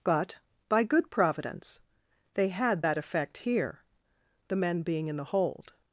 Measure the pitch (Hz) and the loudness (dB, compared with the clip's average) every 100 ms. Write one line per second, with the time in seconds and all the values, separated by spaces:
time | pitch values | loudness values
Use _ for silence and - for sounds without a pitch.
0 | - 156 180 - _ _ _ 220 226 311 | 2 2 0 -8 _ _ _ 0 4 2
1 | 339 - 170 - - - - - _ _ | 2 2 2 2 -8 -10 -14 -20 _ _
2 | _ _ _ - 196 180 247 185 156 151 | _ _ _ -2 0 0 0 2 0 -2
3 | - 170 143 - 240 240 131 - _ _ | -2 -4 -4 -6 -2 0 -2 -6 _ _
4 | _ _ _ _ _ 196 175 175 165 160 | _ _ _ _ _ -2 0 -2 -2 -2
5 | 156 147 139 196 170 - - _ _ | -2 -6 -2 0 0 -2 -18 _ _